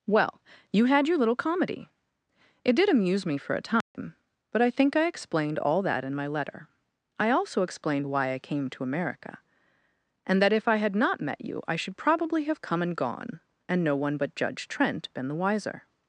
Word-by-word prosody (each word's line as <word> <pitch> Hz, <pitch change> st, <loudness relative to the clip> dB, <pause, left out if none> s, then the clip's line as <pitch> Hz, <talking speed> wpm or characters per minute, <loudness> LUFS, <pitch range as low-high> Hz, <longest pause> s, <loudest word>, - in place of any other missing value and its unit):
"Well, 210 Hz, 0 st, +3 dB, 0.3 s
you 210 Hz, +4 st, +5 dB
had 280 Hz, +2 st, +5 dB
your 345 Hz, 0 st, +3 dB
little 230 Hz, 0 st, +3 dB
comedy!" 325 Hz, +7 st, -2 dB, 0.8 s
"It 250 Hz, -2 st, +5 dB
did 395 Hz, +3 st, +5 dB
amuse 200 Hz, -, +3 dB
me 155 Hz, -6 st, -2 dB
for 140 Hz, -, -5 dB
a -, -, -2 dB
time, 230 Hz, -1 st, -3 dB, 0.4 s
but 215 Hz, -, +1 dB
I 245 Hz, 0 st, +5 dB
think 275 Hz, +3 st, +3 dB
I 310 Hz, +1 st, +5 dB
explained 155 Hz, -, -2 dB
all 155 Hz, +7 st, +2 dB
that 150 Hz, -7 st, 0 dB
in 135 Hz, +1 st, -5 dB
my 140 Hz, 0 st, -4 dB
letter. 145 Hz, -1 st, -6 dB, 0.5 s
I 210 Hz, +1 st, +3 dB
also 305 Hz, -, +2 dB
explained 145 Hz, -5 st, -2 dB
why 135 Hz, -2 st, 0 dB
I 130 Hz, -, -5 dB
came 140 Hz, 0 st, -4 dB
to 135 Hz, -, -8 dB
America, 145 Hz, +6 st, -5 dB, 0.9 s
and 190 Hz, +1 st, +3 dB
that 200 Hz, +1 st, +6 dB
if 220 Hz, +1 st, +1 dB
I 225 Hz, -1 st, +5 dB
had 215 Hz, -1 st, 0 dB
not 380 Hz, -, +2 dB
met -, -, -5 dB
you -, -, -7 dB
I 165 Hz, -, 0 dB
should 185 Hz, +3 st, -5 dB
probably 320 Hz, -, +1 dB
have 315 Hz, 0 st, -3 dB
come 170 Hz, 0 st, -1 dB
and 175 Hz, -1 st, -2 dB
gone 160 Hz, -, -5 dB, 0.3 s
and 180 Hz, -1 st, +1 dB
no 145 Hz, -2 st, +2 dB
one 145 Hz, +1 st, -1 dB
but 140 Hz, -1 st, -3 dB
Judge -, -, -4 dB
Trent -, -, -1 dB
been 130 Hz, -, -6 dB
the 150 Hz, -, -5 dB
wiser. 195 Hz, +4 st, -2 dB
195 Hz, 205 wpm, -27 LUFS, 150-245 Hz, 0.9 s, that